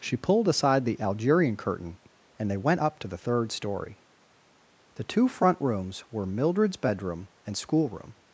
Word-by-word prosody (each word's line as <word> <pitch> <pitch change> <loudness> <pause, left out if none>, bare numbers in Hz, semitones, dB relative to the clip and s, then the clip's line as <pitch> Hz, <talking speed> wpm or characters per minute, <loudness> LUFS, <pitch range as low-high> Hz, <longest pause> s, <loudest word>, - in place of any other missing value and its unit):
She 125 - -2
pulled 205 - +3
aside 135 -4 +4
the 115 -3 -2
Algerian 120 - +3
curtain, 90 -3 -6 0.4
and 105 -1 -3
they 100 - -2
went 160 - +2
up 155 0 0
to - - -9
the 85 -2 -9
third 120 +2 -1
story. 100 -2 -6 0.9
The - - -8
two 235 +5 +3
front 185 -9 +3
rooms 95 -8 -3
were 105 -3 -5
Mildred's 175 - +1
bedroom 95 -2 -3 0.2
and 105 -1 -7
schoolroom. 155 +4 -1
120 Hz, 165 wpm, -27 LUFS, 100-160 Hz, 0.9 s, aside